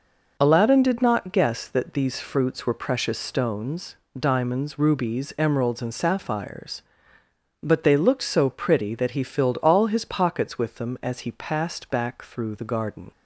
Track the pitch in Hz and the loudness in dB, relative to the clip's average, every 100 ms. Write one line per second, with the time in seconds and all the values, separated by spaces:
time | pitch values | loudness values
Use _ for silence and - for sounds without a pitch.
0 | _ _ _ _ 143 160 226 269 254 240 | _ _ _ _ 4 6 6 4 4 2
1 | 247 233 185 190 131 117 - 131 - 147 | 2 0 0 0 2 -2 -2 -4 -2 -2
2 | 131 - - 139 131 - - 113 - 123 | -2 -4 -4 -2 -2 -2 -4 -4 -4 -2
3 | - 143 - - 120 104 117 170 - - | -2 -4 -4 -2 -2 -2 -4 -6 -10 -20
4 | _ 131 143 131 123 127 147 - 151 147 | _ -4 0 0 0 -2 -4 0 2 2
5 | 117 120 139 - 156 143 123 113 120 - | 0 -4 -6 -2 0 2 0 -2 -6 -2
6 | 165 190 - 107 101 - - - _ _ | -2 -2 -2 -4 -6 -12 -14 -16 _ _
7 | _ _ _ _ _ _ 147 160 151 143 | _ _ _ _ _ _ 0 2 4 6
8 | 196 269 - 170 139 - - 160 104 113 | 4 2 0 2 2 0 2 2 2 -2
9 | 123 135 127 - 131 120 156 185 220 220 | -2 -2 -4 0 0 2 4 4 4 0
10 | - - 180 - 110 - 117 - 120 127 | -4 -2 0 0 -4 -4 -6 -4 -6 -4
11 | 123 123 120 - - 156 170 - - 127 | -6 -6 -8 -10 -4 -2 -2 -6 -4 -2
12 | 120 - - - 110 107 110 113 110 - | -2 -8 -14 -6 -6 -6 -4 -4 -4 -8
13 | 90 _ | -18 _